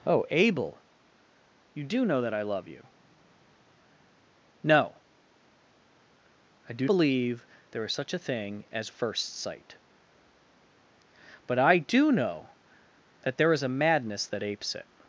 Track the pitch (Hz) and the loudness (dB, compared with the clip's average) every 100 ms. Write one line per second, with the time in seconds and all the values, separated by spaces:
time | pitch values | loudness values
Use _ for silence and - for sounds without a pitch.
0 | - 151 - 160 226 160 80 - _ _ | 2 0 2 2 2 2 -6 -10 _ _
1 | _ _ _ _ _ _ _ 151 143 240 | _ _ _ _ _ _ _ -14 -4 -2
2 | 233 135 117 107 104 98 82 67 - _ | 0 0 0 -4 -2 -4 -6 -20 -20 _
3 | _ _ _ _ _ _ _ _ _ _ | _ _ _ _ _ _ _ _ _ _
4 | _ _ _ _ _ _ 151 151 110 - | _ _ _ _ _ _ 4 4 4 -8
5 | _ _ _ _ _ _ _ _ _ _ | _ _ _ _ _ _ _ _ _ _
6 | _ _ _ _ _ _ - 120 131 190 | _ _ _ _ _ _ -16 -4 2 4
7 | 151 131 123 120 - - _ 117 107 - | 4 4 0 -4 -10 -20 _ -8 -6 -6
8 | 143 185 - 120 101 104 - 113 110 - | -6 -6 -4 -4 -4 -10 -8 -8 -8 -6
9 | 117 101 - - 98 80 - - _ _ | -4 -4 -8 -8 -10 -12 -18 -20 _ _
10 | _ _ _ _ _ _ _ _ _ _ | _ _ _ _ _ _ _ _ _ _
11 | _ _ - - - 123 143 180 143 247 | _ _ -20 -20 -2 2 4 4 4 2
12 | 302 226 110 80 - _ _ - _ _ | 4 2 0 -6 -14 _ _ -20 _ _
13 | _ _ 135 127 160 156 131 131 156 156 | _ _ -6 2 2 2 -2 0 2 2
14 | 113 101 - 101 104 101 - - - _ | -2 -8 -6 -6 -6 -6 -8 -10 -14 _